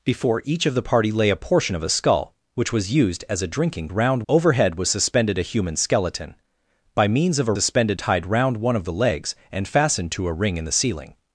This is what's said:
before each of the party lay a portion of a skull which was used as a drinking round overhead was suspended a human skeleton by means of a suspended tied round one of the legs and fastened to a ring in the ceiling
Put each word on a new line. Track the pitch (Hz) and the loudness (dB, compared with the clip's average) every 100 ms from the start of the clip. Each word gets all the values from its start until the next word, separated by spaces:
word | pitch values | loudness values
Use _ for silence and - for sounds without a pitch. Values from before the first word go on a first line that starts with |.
before | - 120 131 113 | -2 -2 0 0
each | - 165 | -2 -2
of | 156 | 0
the | 127 | -2
party | - 120 110 | 2 2 2
lay | 110 104 | 2 2
a | |
portion | 98 - 180 - | 2 2 0 2
of | 87 | -4
a | 80 | -2
skull | - 143 87 - _ _ | 0 2 2 0 _ _
which | - 117 | -4 -2
was | 113 95 | -2 0
used | 147 104 85 - | 2 2 0 -6
as | 98 | -4
a | 90 | -4
drinking | 104 165 - 78 | -2 -2 -4 -6
round | 95 123 127 110 | 0 0 0 2
overhead | 135 165 127 101 85 | 4 4 4 2 2
was | 90 | -2
suspended | 101 - 123 110 92 | -2 0 2 2 0
a | |
human | 85 113 90 | -2 -2 -2
skeleton | 78 - 117 87 - 78 - _ _ _ _ _ | -4 0 0 0 -6 -14 -16 _ _ _ _ _
by | - 104 | 0 2
means | 120 180 143 | 4 2 2
of | 113 | 0
a | |
suspended | 101 - 127 110 98 | 0 0 0 0 0
tied | - 92 90 | 0 0 0
round | 110 131 110 | 0 0 0
one | 117 117 | -2 -2
of | |
the | 85 | -2
legs | 85 123 76 - - _ | 0 0 0 -6 -12 _
and | 95 101 | -8 0
fastened | 143 151 - 85 | 2 2 -2 -4
to | - 92 | -4 -4
a | |
ring | 80 104 82 | 0 -2 -2
in | 80 | -2
the | - | -2
ceiling | 127 80 64 - _ | -2 -4 -10 -20 _